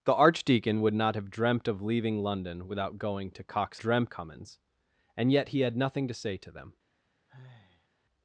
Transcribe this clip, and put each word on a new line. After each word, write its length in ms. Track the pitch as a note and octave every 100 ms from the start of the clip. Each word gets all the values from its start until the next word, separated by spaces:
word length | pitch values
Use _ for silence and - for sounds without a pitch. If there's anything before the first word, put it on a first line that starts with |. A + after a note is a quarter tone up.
The 100 | -
archdeacon 640 | A2+ D#3 E3 - A#2+ A2 G#2+
would 140 | G#2+
not 180 | G#2+ A2
have 160 | G#2 G2
dreamt 380 | A2 A#2 A#2+ A#2
of 160 | G2
leaving 400 | G#2 A#2 A2+ G#2+
London 440 | G2+ G2 F2+ F2 F#2
without 300 | G2+ G2 G2+
going 320 | G#2+ G2 F#2+
to 120 | -
Cox 360 | F#2+ G#2+ F#2+ -
dreamt 380 | A2+ A#2+ A#2+
Cummins; 500 | - E2 C2+ G#2 - _ _ _ _ _ -
and 120 | B2+
yet 200 | C#3 -
he 100 | C#3
had 160 | B2 A#2
nothing 320 | C3+ D3+ C3
to 60 |
say 240 | A#2 A2 F#2+
to 140 | -
them. 220 | D#2 C2 _ _ _ _ _ _ C3 B2+ A#2+ F#2 F2+ _ _ _ _